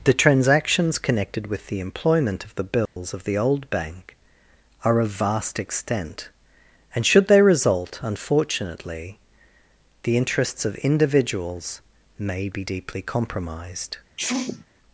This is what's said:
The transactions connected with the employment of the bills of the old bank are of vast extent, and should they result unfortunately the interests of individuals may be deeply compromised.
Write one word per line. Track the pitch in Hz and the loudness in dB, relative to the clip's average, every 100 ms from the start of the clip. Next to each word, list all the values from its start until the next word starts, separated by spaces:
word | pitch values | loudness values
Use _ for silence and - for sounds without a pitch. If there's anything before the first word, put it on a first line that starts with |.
The | 131 | 4
transactions | 127 151 135 131 147 - - 170 156 | 6 6 6 6 4 2 0 0 0
connected | - 117 98 - | 0 0 -2 -6
with | 104 104 - | -6 -8 -4
the | 98 | -6
employment | 92 - 160 165 123 92 | -6 -2 2 2 2 -2
of | - | -6
the | - | -8
bills | 95 120 107 - 90 | -2 0 -2 -6 -10
of | 98 | -6
the | 107 101 | -2 0
old | 120 143 131 | 2 0 -2
bank | 92 80 90 - _ _ _ _ _ _ _ | -4 -4 -10 -18 _ _ _ _ _ _ _
are | 117 117 | 0 2
of | 113 | 0
vast | 98 101 107 - - | 0 0 0 -4 -8
extent, | 98 - - 113 80 - - _ _ _ _ _ _ | -6 -8 -4 -4 -4 -10 -16 _ _ _ _ _ _
and | 120 | -2
should | 113 185 190 | 4 4 8
they | 202 | 6
result | 202 160 120 92 87 - | 8 6 4 0 -2 -8
unfortunately | 113 104 - 147 151 - 92 82 87 82 85 104 _ _ _ _ _ _ _ _ | -6 -6 0 0 0 -4 -6 -8 -10 -10 -10 -16 _ _ _ _ _ _ _ _
the | - 120 | 0 0
interests | 127 - 127 - | 2 0 -2 -2
of | 107 - | -6 -2
individuals | 135 151 151 139 120 101 87 87 - - _ _ _ - | 0 4 4 4 2 -4 -6 -8 -10 -14 _ _ _ -6
may | 101 92 98 | -4 -4 -4
be | 95 | -6
deeply | 95 92 - 95 | -6 -6 -6 -10
compromised. | - 123 117 101 85 80 87 90 - - _ - - 247 254 - - _ _ | -4 -4 -2 -4 -6 -8 -10 -12 -12 -14 _ -8 -4 -2 -4 -10 -18 _ _